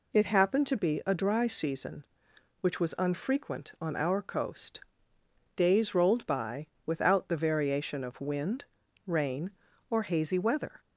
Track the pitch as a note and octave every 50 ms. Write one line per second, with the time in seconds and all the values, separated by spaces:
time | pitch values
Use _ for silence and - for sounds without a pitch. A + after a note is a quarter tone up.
0 | _ _ - G#3+ G#3+ - G#3+ G3 F#3+ G3 - C#4 C#4+ - C4+ G#3 - D#3+ D3+ D#3+
1 | - F#3+ G3 E3+ G3 G3+ G#3+ A3+ A#3+ A#3 - - - C#3+ C3+ C3 - C#3+ D#3 D3+
2 | - _ _ _ _ _ _ - _ _ _ _ - F3 - - F3 D#3+ - -
3 | F#3 F3+ F3+ - - - C4 C#4+ - - C#3 - D3 - - _ E3 D#3+ - -
4 | D3+ F3 F#3 G3+ G3 - - D#3 A#2 - - - - - - - - _ _ _
5 | _ _ _ _ _ _ _ _ _ _ _ - F3 F3 F#3+ G#3+ A3+ - - F3+
6 | F3 F#3 A3+ A#3+ - - D3 C3 A2+ A2 A#2 C#3 D#3 _ _ _ _ - E3 -
7 | - E3+ G3 F#3+ - - F3 D3 D#3+ D#3 D#3 D#3 D3 C#3+ C#3 C#3+ C#3 - - C#3
8 | C3 B2 - - C#3 C#3+ D3 C#3+ C#3 F#3 A#3 C4+ - _ _ _ _ _ _ _
9 | _ F#3+ E3+ D#3 D3 C3+ B2+ C#3 D#3+ G3+ - _ _ _ _ _ _ _ A#3 A3
10 | G#3 - F3 D#3+ D#3 - F#3 F#3 F3+ A3+ C4+ D4+ D3 - - - _ _ _